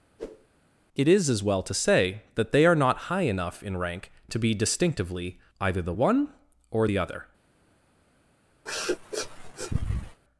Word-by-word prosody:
It 140 +1 +1
is 180 -3 +6
as 110 -5 +1
well 100 -2 +1
to - - -7
say 95 +4 +3
that 115 - -2
they 150 +5 +8
are 175 - +8
not 130 -2 +2
high 180 +2 0
enough 95 - -2
in 100 -3 -6
rank 90 +1 -6 0.2
to 120 - -4
be 115 -1 +2
distinctively 90 - -1 0.2
either 95 -1 -1
the 85 +1 -4
one 265 - +2 0.4
or 110 -1 +2
the 100 -2 +2
other. 85 -3 -5
105 Hz, 135 wpm, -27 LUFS, 90-145 Hz, 0.4 s, they